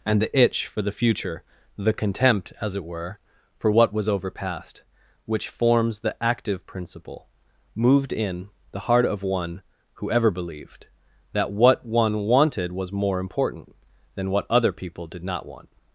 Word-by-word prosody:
And 105 -1 +3
the 120 +5 +1
itch 125 - +4
for 105 - -4
the 100 0 -2
future, 100 -6 -1 0.3
the 110 +2 +2
contempt, 105 0 +2
as 105 -3 -3
it 100 -3 -4
were, 85 +4 -8 0.4
for 110 - +2
what 115 +1 +5
was 105 0 -2
overpast, 95 -4 -4 0.4
which 110 -1 -2
forms 115 -2 +2
the 110 -1 -2
active 105 -5 -1
principle, 90 -2 -11 0.5
moved 135 +4 +4
in 95 -3 -3 0.2
the 100 - -6
heart 120 +3 +4
of 100 -2 -2
one 95 -2 -3 0.3
who - - -6
ever 115 -1 +5
believed 85 -5 -9 0.5
that - - 0
what 120 +4 +5
one 110 -2 +2
wanted 110 - +3
was 95 0 -5
more 100 -2 0
important 95 0 -4 0.4
than 95 0 -3
what 100 +1 0
other 120 0 +4
people 85 -2 -10
did 85 +2 -12
not 90 -1 -4
want. - - -16
100 Hz, 160 wpm, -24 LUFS, 95-115 Hz, 0.5 s, what